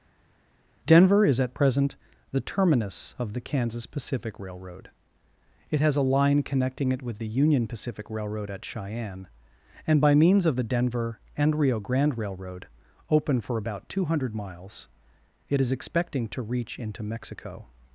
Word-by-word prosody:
Denver 190 +6 +8
is 135 -7 +4
at 125 -1 0
present 140 +2 +2 0.4
the 135 - +1
terminus 140 - +1
of 120 -4 -4
the 125 - -5
Kansas 120 -3 -2
Pacific 125 -6 -2
Railroad. 95 -1 -12 0.8
It 150 - +1
has 150 -1 +4
a 145 - +2
line 140 +2 +3
connecting 130 0 -1
it 130 +1 -2
with 120 -4 -7
the 115 - -5
Union 130 0 +2
Pacific 110 -1 -6
Railroad 105 -1 -5
at 100 -1 -9
Cheyenne, 100 -3 -7 0.6
and 155 -2 +4
by 145 -1 +6
means 175 +4 +6
of 145 -6 +2
the 125 - +1
Denver 120 -1 -2 0.2
and 150 +1 +2
Rio 135 -7 +2
Grande 130 +6 0
Railroad, 95 -4 -7 0.4
open 145 -5 +2
for 115 0 -3
about 105 -2 -7
two 190 -1 -1
hundred 140 -8 -2
miles, 95 -1 -6 0.6
it 140 -1 +2
is 130 -1 +2
expecting 135 -2 -1
to 115 - -6
reach 120 0 -5
into 110 -1 -7
Mexico. 110 - -8
125 Hz, 155 wpm, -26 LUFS, 110-140 Hz, 0.8 s, Denver